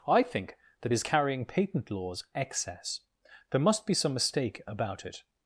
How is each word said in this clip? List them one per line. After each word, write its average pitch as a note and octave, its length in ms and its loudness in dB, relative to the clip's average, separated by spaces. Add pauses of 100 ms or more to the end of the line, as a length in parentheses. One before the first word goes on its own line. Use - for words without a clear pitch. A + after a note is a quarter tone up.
I G#3 160 6
think - 320 -4 (260)
that A#2+ 120 2
is A2+ 120 2
carrying C#3 420 2
patent - 460 -2
laws F#2 340 -6 (100)
excess. - 640 -6 (500)
There C3+ 100 2
must G#3 260 4
be F#3 80 2
some C#3+ 180 0
mistake B2+ 540 -2
about G2+ 380 -4
it. - 180 -12 (220)